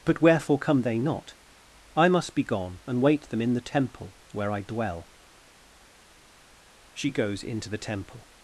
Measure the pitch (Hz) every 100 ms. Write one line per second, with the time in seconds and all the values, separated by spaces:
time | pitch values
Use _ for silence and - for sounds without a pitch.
0 | - 151 165 160 - 143 - 139 120 113
1 | 143 120 - - - - - - - -
2 | 175 180 - - - 107 92 90 - 123
3 | 139 151 - 113 117 123 - 143 123 -
4 | 92 - - 101 104 104 98 113 110 85
5 | - - - - - - - - - -
6 | - - - - - - - - - -
7 | 143 131 107 101 - 110 101 107 - 104
8 | 92 - - -